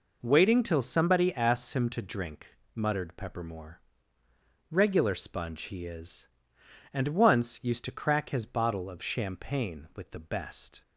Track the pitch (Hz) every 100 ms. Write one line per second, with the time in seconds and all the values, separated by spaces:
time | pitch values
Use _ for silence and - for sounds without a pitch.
0 | _ _ 120 147 190 240 220 151 123 170
1 | 170 180 180 127 117 120 - 131 120 -
2 | 98 101 85 76 - _ _ 117 107 98
3 | 87 - 95 - 82 80 78 85 _ _
4 | _ _ _ _ _ _ _ 165 208 185
5 | 113 92 - - 82 82 - 95 87 82
6 | 85 - - _ _ _ - - - 139
7 | 135 165 226 120 120 - 123 117 - -
8 | - 147 - 131 107 120 117 101 92 90
9 | - - 101 90 - 139 107 76 78 -
10 | - - 80 101 78 - - - _